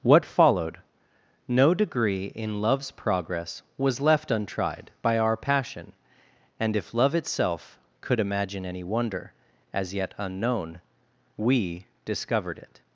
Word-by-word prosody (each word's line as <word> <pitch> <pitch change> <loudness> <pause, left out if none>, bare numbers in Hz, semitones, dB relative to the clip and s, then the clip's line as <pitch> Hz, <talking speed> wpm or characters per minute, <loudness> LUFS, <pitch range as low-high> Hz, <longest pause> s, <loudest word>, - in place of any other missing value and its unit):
What - - +8
followed? 80 -1 +4 0.7
No 135 +7 +6
degree 105 - 0
in 110 -2 -4
love's 135 +6 +1
progress 85 -6 -3 0.2
was 135 -1 +1
left 155 -2 +4
untried 105 -4 -2
by 115 -1 +3
our 110 0 +3
passion, 140 -3 -1 0.7
and 110 -1 0
if 105 +1 -3
love 135 +5 +4
itself 90 - -1 0.2
could 125 - 0
imagine 100 -2 -2
any 90 0 -7
wonder 105 -1 -3 0.4
as 95 -1 -3
yet 95 -2 -3
unknown, 95 -3 -3 0.6
we 105 -7 +1 0.2
discovered - - -2
it. - - -20
110 Hz, 125 wpm, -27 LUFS, 95-125 Hz, 0.7 s, What